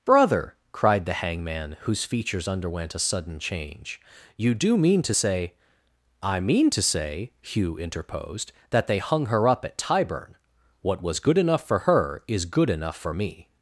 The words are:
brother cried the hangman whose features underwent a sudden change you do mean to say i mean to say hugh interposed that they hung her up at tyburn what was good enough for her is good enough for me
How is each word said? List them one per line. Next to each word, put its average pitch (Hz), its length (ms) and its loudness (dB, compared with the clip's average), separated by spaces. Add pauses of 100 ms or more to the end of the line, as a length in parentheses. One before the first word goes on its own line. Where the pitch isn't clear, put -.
brother 240 520 4 (160)
cried 104 340 4
the 85 80 -2
hangman 80 680 -6
whose - 240 -2
features 110 420 -4
underwent 87 480 -4
a 85 40 -6
sudden 82 400 -4
change - 600 -10 (340)
you 117 200 2
do 208 220 2
mean 180 260 4
to 113 100 -2
say 92 440 0 (680)
i 98 180 0
mean 214 300 2
to - 100 -2
say 78 600 -4
hugh 85 360 -2
interposed 80 760 -10 (180)
that 117 160 2
they 101 120 0
hung 151 280 -2
her 110 220 4
up - 160 2
at - 120 -10
tyburn 156 580 -2 (460)
what 92 220 -2
was 85 160 -2
good 156 180 4
enough 165 300 2
for 101 120 2
her 85 480 2
is 98 180 -2
good 147 240 2
enough 80 280 -4
for 82 160 -6
me 85 360 -6 (140)